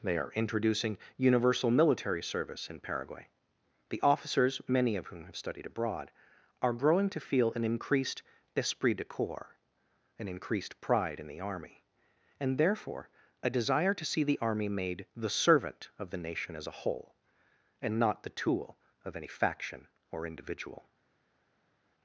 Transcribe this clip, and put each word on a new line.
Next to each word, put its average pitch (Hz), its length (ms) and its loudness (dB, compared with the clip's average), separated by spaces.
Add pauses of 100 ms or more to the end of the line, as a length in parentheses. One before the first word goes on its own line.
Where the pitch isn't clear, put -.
They 90 140 0
are 71 160 -2
introducing 110 640 0 (180)
universal 123 540 4
military 120 540 4
service 76 480 -6
in 80 80 -10
Paraguay; 73 480 -8 (640)
the 113 120 -4
officers, 135 680 2
many 127 280 2
of 90 120 -4
whom 85 180 -12
have 85 120 -14
studied - 300 -8
abroad, 101 420 -4 (500)
are 120 140 2
growing 156 380 4
to 165 80 -6
feel 120 340 2
an 117 100 -2
increased 117 600 0 (340)
esprit 123 380 2
de 95 80 -6
corps, - 540 -6 (600)
an 104 100 -6
increased 92 540 -4
pride 92 380 0
in 78 80 -10
the 76 120 -12
army, 92 440 -8 (560)
and 131 180 0
therefore 160 520 0 (340)
a - 80 0
desire 139 420 2
to 185 120 -6
see - 180 0
the 143 180 2
army 107 260 0
made 92 380 -2 (100)
the 110 140 -4
servant 113 600 2 (100)
of 95 100 -6
the 92 80 -6
nation 85 380 -6
as 78 100 -8
a 82 160 -10
whole - 320 -2 (680)
and 110 200 0
not 110 240 2
the - 120 -10
tool - 440 -2 (260)
of 85 100 -6
any 80 120 -8
faction - 600 -4 (220)
or 82 160 -6
individual. 80 640 -10 (1160)